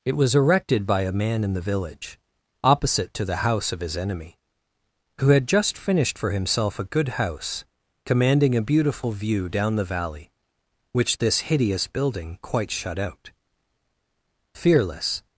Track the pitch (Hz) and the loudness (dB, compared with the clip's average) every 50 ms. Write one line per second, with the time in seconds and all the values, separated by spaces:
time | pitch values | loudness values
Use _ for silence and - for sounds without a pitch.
0 | _ - - 143 143 123 120 143 135 147 180 190 - - 135 107 98 98 101 95 | _ -4 0 2 2 4 4 4 6 6 4 2 2 0 0 0 2 0 0 0
1 | 95 92 92 101 104 110 117 110 107 98 95 92 87 101 101 98 90 78 - - | 0 0 0 0 0 0 0 0 0 0 -2 -2 -2 -2 -2 -2 -4 -6 -10 -14
2 | - - - _ _ _ _ _ _ _ _ _ - 131 143 139 - 139 - - | -16 -16 -16 _ _ _ _ _ _ _ _ _ 4 4 4 4 2 -2 -2 -2
3 | 92 - _ - 104 92 87 82 90 117 117 104 - - - 87 87 80 82 87 | -4 -4 _ -6 -4 -4 -2 -2 0 0 0 0 -2 -4 -6 -4 -6 -6 -4 -4
4 | 92 101 95 82 78 82 _ _ _ _ _ _ _ _ _ _ _ _ _ _ | -4 -4 -4 -6 -8 -14 _ _ _ _ _ _ _ _ _ _ _ _ _ _
5 | _ _ _ - 135 135 143 139 127 120 190 208 208 - - - - - 190 175 | _ _ _ 0 4 6 6 6 4 4 2 2 2 0 -6 -4 -2 2 2 2
6 | 127 - - - - 98 98 98 95 - - 120 110 101 - - 98 - - 156 | 2 0 -2 -4 -4 -2 -2 -2 -2 -2 0 0 0 -2 -2 -4 -8 -2 -2 -2
7 | 156 127 - - 117 90 78 69 - - - - - _ _ _ _ _ _ _ | -2 -2 -2 -2 -2 -2 -4 -8 -10 -10 -10 -10 -12 _ _ _ _ _ _ _
8 | _ - 123 123 123 131 139 147 143 135 123 117 107 107 147 156 151 147 - - | _ 0 2 4 4 4 4 4 4 4 4 2 2 2 2 2 2 2 -2 -2
9 | - 120 107 98 104 107 110 101 92 90 85 101 104 110 110 107 98 87 95 87 | -4 -6 -4 -4 -2 0 0 0 0 -2 -2 0 0 0 0 -2 -2 -2 -4 -4
10 | 85 82 78 78 78 _ _ _ _ _ _ _ _ _ _ _ _ _ - 123 | -4 -6 -8 -12 -18 _ _ _ _ _ _ _ _ _ _ _ _ _ -2 0
11 | 110 - - _ 117 110 - - - - 160 143 123 104 95 90 - - - 131 | 0 0 0 _ 0 0 0 -2 -2 0 0 2 2 0 0 -2 -4 -6 -4 -4
12 | 139 139 113 90 82 82 85 - - - - 120 107 - - - - 92 85 92 | -4 -2 -4 -6 -8 -10 -12 -14 -8 -4 -2 -2 -2 -4 -8 -8 -6 -6 -4 -4
13 | 101 90 - _ _ - _ _ _ _ _ _ _ _ _ _ _ _ _ _ | -6 -6 -8 _ _ -20 _ _ _ _ _ _ _ _ _ _ _ _ _ _
14 | _ _ _ _ _ _ _ _ _ _ _ - - 170 170 139 101 87 76 - | _ _ _ _ _ _ _ _ _ _ _ 0 4 4 6 6 4 2 -6 -8
15 | - - - - _ _ _ | -8 -8 -8 -8 _ _ _